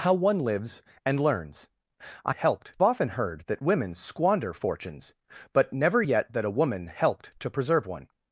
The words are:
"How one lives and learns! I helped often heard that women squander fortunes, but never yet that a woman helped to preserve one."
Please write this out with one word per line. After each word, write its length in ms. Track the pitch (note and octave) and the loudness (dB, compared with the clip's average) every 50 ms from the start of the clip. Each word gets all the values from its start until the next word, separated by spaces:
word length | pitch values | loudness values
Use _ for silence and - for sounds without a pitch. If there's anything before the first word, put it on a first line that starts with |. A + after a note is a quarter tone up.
"How 140 | - F3+ F#3 | 4 2 2
one 240 | F3+ F3 G3+ G#3+ F#3 | 4 4 2 2 2
lives 420 | C#3 A#2 G#2 G2 A2 A2+ - - _ _ - _ _ | 0 0 0 -2 -4 -6 -12 -14 _ _ -20 _ _
and 140 | C3+ C#3 C#3 | 0 0 2
learns! 480 | C#3+ D3+ B2+ F2+ D#2+ D2 C#2+ - - _ _ _ _ _ _ _ - - - - _ | 2 2 0 0 -4 -10 -14 -18 -20 _ _ _ _ _ _ _ -20 -20 -20 -6 _
I 80 | - | -4
helped 520 | C3+ - - D#3 G#2+ - - - - - | -4 2 2 2 2 2 -6 -20 0 2
often 280 | F3+ A3+ B3 - F#3 A#2 | 2 2 4 2 -2 -2
heard 340 | - B2 A2+ F2+ E2 D2+ - | 0 -2 -4 -4 -4 -10 -4
that 160 | - G#2+ - | -6 -4 -2
women 320 | C3+ D#3 G#3 E3 A2 F2+ E2+ | 0 0 2 2 0 -4 -6
squander 580 | - - - - - D#3+ F#3 G#3 F3+ A#2+ F#2 | -8 -10 -10 -4 0 2 2 2 0 -2 -6
fortunes, 640 | E2 - - G2+ E2 - - F2+ D2+ C2+ - - _ _ _ _ - - - _ | -6 -4 -4 -4 -4 -4 -8 -12 -12 -12 -16 -18 _ _ _ _ -20 -20 -20 _
but 200 | _ C3+ C3 - | _ 2 2 2
never 300 | - C3+ C#3+ F3 F#3+ A#3+ | 0 0 0 2 2 2
yet 320 | G#3+ D3 B2 G#2+ - _ A2+ | 2 4 2 2 0 _ -4
that 140 | A#2+ G#2+ | -2 -2
a 100 | G#2+ G2+ | 0 0
woman 300 | B2 D#3+ C#3+ G#2 F#2 F2 | 2 0 0 0 -4 -6
helped 520 | E2+ - - E3 D3 G2 _ - - _ - | -10 -4 0 0 0 0 _ -12 -20 _ -10
to 100 | - C3+ | -10 -6
preserve 340 | - C#3 B2+ C3+ E3 D#3 A2 | -4 -4 0 0 0 0 0
one." 240 | F#2+ F2 D2+ C2+ _ _ _ _ _ | -4 -12 -12 -14 _ _ _ _ _